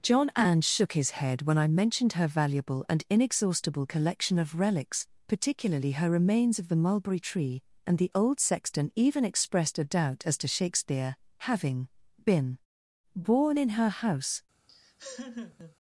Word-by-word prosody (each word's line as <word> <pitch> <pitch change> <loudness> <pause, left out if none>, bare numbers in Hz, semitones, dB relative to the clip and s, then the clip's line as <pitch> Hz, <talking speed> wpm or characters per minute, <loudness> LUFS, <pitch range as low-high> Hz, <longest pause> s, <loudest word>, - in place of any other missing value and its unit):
John 275 +4 +4
Ange 175 -9 +4
shook 205 +4 +3
his 145 -5 +1
head 130 -1 -3
when 155 +1 +3
I 155 - +3
mentioned 220 +8 +2
her 170 -1 +1
valuable 140 -3 -1
and 160 -2 0
inexhaustible 190 - +1
collection 170 +4 0
of 165 0 -4
relics, 190 -7 -1 0.2
particularly 210 - -1
her 170 +5 -1
remains 210 +7 +3
of 195 -4 -8
the 170 - 0
mulberry 185 +2 +1
tree; 135 -7 -4 0.2
and 175 -1 +2
the 180 +1 0
old 240 +8 +2
sexton 150 -5 0
even 265 +2 +3
expressed 175 -5 0
a 160 - 0
doubt 145 -2 -2
as 150 -3 +1
to 145 - -4
Shakespeare 135 -6 -1 0.2
having 140 - -3 0.3
been 140 - +1 0.5
born 260 - +2
in 270 -4 +1
her 225 +1 +1
house. 190 - -2
175 Hz, 145 wpm, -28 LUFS, 145-215 Hz, 0.5 s, John